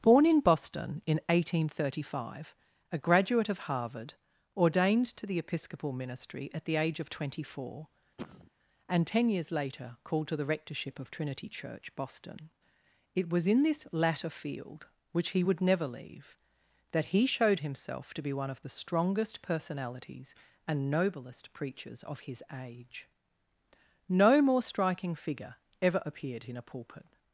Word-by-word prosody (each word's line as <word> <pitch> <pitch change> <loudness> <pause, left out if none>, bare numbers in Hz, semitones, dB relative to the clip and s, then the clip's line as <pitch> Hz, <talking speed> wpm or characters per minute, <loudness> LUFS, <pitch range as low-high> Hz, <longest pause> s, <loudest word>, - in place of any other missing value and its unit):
Born 245 +6 +10
in 320 -2 +8
Boston 165 - +2
in 155 0 +2
eighteen 170 -2 +3
thirty 145 -1 -4
five, 155 +3 -8 0.4
a 165 - -1
graduate 190 - +4
of 200 - -1
Harvard, 120 -2 -5 0.4
ordained 185 +7 +5
to 210 - -5
the 190 -3 -2
Episcopal 160 -3 -5
ministry 130 +2 -8
at 160 - -7
the 160 - 0
age 155 +1 +1
of 160 -2 -7
twenty 150 +1 -5
four, 145 +2 -11 1.0
and 175 -2 +3
ten 230 +5 +3
years 175 -7 0
later 135 -5 -5
called 155 -2 -2
to 155 - -2
the 150 - -3
rectorship 150 -3 -4
of 130 - -11
Trinity 145 -4 -6
church, - - -11
Boston, 155 +1 -10 0.6
it 185 -2 -1
was 175 0 +1
in 235 +8 +6
this 310 -1 +1
latter 165 0 +1
field, 150 0 -10 0.2
which 170 -1 0
he 185 -2 +2
would 190 0 +1
never 185 -4 +4
leave, 125 - -14 0.5
that 160 -1 +1
he 195 +7 +4
showed 225 - +4
himself 140 -3 -7
to - - -6
be 145 -2 -3
one 135 0 -3
of 135 - -11
the 140 - -11
strongest 190 - -1
personalities 135 -6 -6 0.3
and 140 -3 -1
noblest 150 -7 -2
preachers 140 -3 -9
of 150 -3 -9
his 130 -3 -9
age. 120 -1 -13 1.0
No 205 +10 +8
more 260 -2 +5
striking 185 -5 0
figure 150 -3 -8 0.3
ever 185 +1 +3
appeared 140 -6 -8
in 125 - -10
a 120 - -9
pulpit. 120 0 -16
160 Hz, 155 wpm, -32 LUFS, 140-185 Hz, 1.0 s, Born